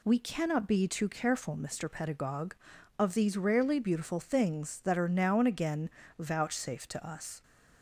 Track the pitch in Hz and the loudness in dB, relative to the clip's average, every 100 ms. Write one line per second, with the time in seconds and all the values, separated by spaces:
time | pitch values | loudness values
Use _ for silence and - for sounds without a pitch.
0 | 214 240 - - 330 302 202 202 190 - | 4 2 0 -2 0 0 2 2 2 0
1 | 208 - 240 254 - 151 151 - 160 - | -2 0 0 0 -2 -6 -6 -6 -6 -4
2 | 160 147 135 139 170 - - - - - | -6 -4 -4 -4 -6 -10 -20 -20 -16 -2
3 | 202 220 208 196 190 226 262 294 208 165 | 0 2 2 2 2 2 2 0 0 -2
4 | 160 175 - 269 196 156 151 - 190 180 | -2 -6 0 2 2 0 -8 -6 0 2
5 | 175 180 185 208 247 180 160 151 160 - | 2 2 4 4 4 2 -2 -2 -6 -8
6 | - - 156 160 156 - - 123 - - | -20 -12 -4 0 0 -2 -6 -8 -8 -10
7 | - 156 - - _ _ _ - | -10 -10 -12 -14 _ _ _ -20